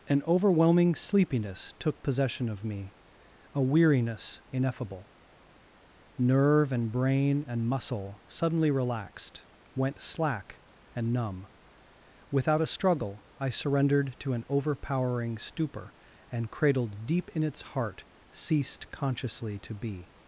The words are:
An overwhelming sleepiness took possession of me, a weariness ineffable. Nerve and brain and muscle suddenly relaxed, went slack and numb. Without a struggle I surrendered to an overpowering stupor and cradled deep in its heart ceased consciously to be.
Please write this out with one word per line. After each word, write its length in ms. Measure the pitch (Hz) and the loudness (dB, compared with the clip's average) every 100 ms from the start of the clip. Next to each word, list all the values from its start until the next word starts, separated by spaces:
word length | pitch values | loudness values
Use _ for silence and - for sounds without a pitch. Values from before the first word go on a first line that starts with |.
| - | 2
An 160 | 143 160 | 0 4
overwhelming 680 | 180 202 165 165 175 175 | 4 4 6 6 6 4
sleepiness 760 | 160 - 202 185 127 104 92 - - | 2 2 2 2 0 -4 -8 -12 -4
took 240 | 156 - | -4 -2
possession 480 | - 127 131 - 120 | -2 0 0 -2 -4
of 140 | 101 | -4
me, 320 | 110 101 98 - - - - - - | -6 -6 -10 -16 -20 -20 -20 -20 -8
a 80 | 143 | -2
weariness 800 | 131 156 165 135 117 110 - - - | 2 6 6 4 2 -4 -8 -10 -6
ineffable. 580 | 131 131 - 104 95 - - - - - - - - - - - - | -2 -2 -2 -8 -10 -14 -20 -20 -20 -20 -20 -20 -20 -20 -20 -16 0
Nerve 540 | 123 135 143 151 143 | 4 6 6 6 4
and 200 | 127 113 | 0 0
brain 540 | 117 131 135 139 143 147 | 0 2 2 2 0 -2
and 200 | 117 117 | -2 0
muscle 560 | 131 - 110 98 101 - | 0 -2 -4 -6 -12 -10
suddenly 440 | - 165 165 156 | -2 0 2 2
relaxed, 760 | 135 123 117 98 - - - - - - | 2 0 -4 -8 -12 -14 -16 -20 -20 -10
went 260 | 131 135 - | -2 -2 -2
slack 600 | - - 156 107 - - - - - | -6 -2 -2 -2 -8 -20 -20 -20 -10
and 180 | 123 117 | -4 -2
numb. 340 | 120 110 92 95 - - - - - - - - | 0 -2 -8 -12 -20 -20 -20 -20 -20 -20 -20 -2
Without 300 | 139 143 156 | 0 2 0
a 60 | 160 | 0
struggle 580 | - 190 160 107 101 - - | 0 2 2 -2 -8 -18 -6
I 80 | 135 | -4
surrendered 680 | - 147 139 139 143 139 - | -2 0 2 4 4 0 -6
to 120 | 135 | -4
an 120 | 120 - | -4 0
overpowering 880 | 143 143 139 - 135 127 123 117 113 | -2 0 -4 -4 -2 0 -2 -4 -6
stupor 560 | - - 156 - - - - - - | -8 -4 -4 -4 -12 -20 -20 -20 -8
and 200 | 117 113 | -6 -6
cradled 540 | - 151 131 117 101 | 2 2 2 -2 -6
deep 260 | 113 175 - | -2 -2 -2
in 80 | 160 | -4
its 180 | 156 - | -2 -4
heart 440 | - 139 113 - - - - | -6 -4 -4 -6 -20 -20 -14
ceased 600 | - - 151 135 - - | -8 0 0 0 -6 -12
consciously 680 | - 139 123 123 - 113 101 | -4 -4 -2 -6 -6 -6 -8
to 160 | - | -10
be. 360 | 104 117 92 85 - | -8 -6 -8 -12 -20